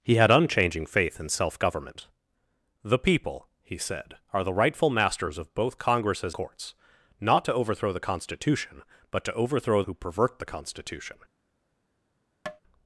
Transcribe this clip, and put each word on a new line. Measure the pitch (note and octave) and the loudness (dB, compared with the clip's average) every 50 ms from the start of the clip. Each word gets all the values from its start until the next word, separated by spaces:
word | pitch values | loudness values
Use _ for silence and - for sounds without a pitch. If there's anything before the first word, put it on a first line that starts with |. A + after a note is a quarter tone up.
| _ | _
He | - A#2 | 4 6
had | A2+ A2+ G#2+ | 6 8 8
unchanging | A2+ D3+ E3+ - - A2 F#2 F2 D#2+ E2 D#2 | 8 6 6 4 2 2 2 2 0 -4 -8
faith | - - G#2 F2+ D#2 - - | -2 0 0 0 0 -2 -8
in | D#2+ D2+ | -6 -6
self | - - F#2 D#2+ - - | -2 -2 -2 -2 -2 0
government. | - F2+ - - C2+ C#2 - - - _ _ _ _ _ _ _ _ _ _ _ _ _ _ _ - | 0 0 0 -2 -10 -10 -16 -18 -20 _ _ _ _ _ _ _ _ _ _ _ _ _ _ _ -2
'The | G#2 A#2+ - | 0 0 2
people,' | - F#3+ F3 - - - C#2 C2+ - _ _ _ | 4 2 2 2 0 -6 -10 -10 -14 _ _ _
he | _ _ F#2 | _ _ -10
said, | E2+ - - F#2 C#2+ - - - - _ _ - | -8 -6 -8 -8 -8 -8 -14 -20 -20 _ _ -2
'are | G2 F#2 | -2 0
the | F#2+ F2+ | 0 2
rightful | G2 A2+ D3+ - - E3 D3+ | 2 2 2 2 2 0 2
masters | B2+ A2 G#2 F#2 - - F#2+ E2 D#2 | 4 4 2 2 2 -2 -6 -6 -6
of | E2+ D#2+ _ _ | -8 -12 _ _
both | - A2 B2+ - | -2 -2 -2 -4
congresses | _ - B2 A#2+ A#2+ G#2+ G#2 F#2 - - F2+ | _ 0 2 2 2 2 0 -2 -2 -4 -8
courts, | E2 - F2+ - _ - - - - _ _ _ _ _ _ _ _ _ | -6 -8 -10 -10 _ -16 -16 -16 -16 _ _ _ _ _ _ _ _ _
not | G2+ A2 C3 F3 - | 2 2 2 2 2
to | - A#2+ | 0 0
overthrow | B2 A#2+ G#2+ G#2 - - G#2 | 0 0 0 -2 -2 -2 -2
the | F2+ F2+ - - | -2 -4 -4 -4
Constitution, | F#2+ - - - - - - D3 D3 - - - - - - _ - _ _ _ | -4 -4 -4 -10 -10 -4 0 0 0 0 -2 -10 -14 -20 -20 _ -20 _ _ _
but | - F#2+ - | -6 -4 -4
to | - - | -4 -2
overthrow | A#2 A#2 B2+ D3 B2 - B2 G#2+ G2+ | -2 -2 0 0 -2 0 2 2 2
who | F#2+ G2 F#2 | 2 0 -6
pervert | _ - F2+ F2 G2+ A#2 C3 - _ | _ -10 -6 0 2 2 2 0 _
the | - - | -12 -10
Constitution.' | - D#2+ D2 - - - - - - - - - - _ - _ _ _ _ _ _ _ _ _ _ _ _ _ _ _ _ _ _ _ _ _ _ _ _ D5+ D#5 D5+ _ _ _ _ _ | -10 -12 -12 -12 -14 -12 -12 -12 -12 -12 -12 -14 -16 _ -20 _ _ _ _ _ _ _ _ _ _ _ _ _ _ _ _ _ _ _ _ _ _ _ _ -16 -16 _ _ _ _ _ _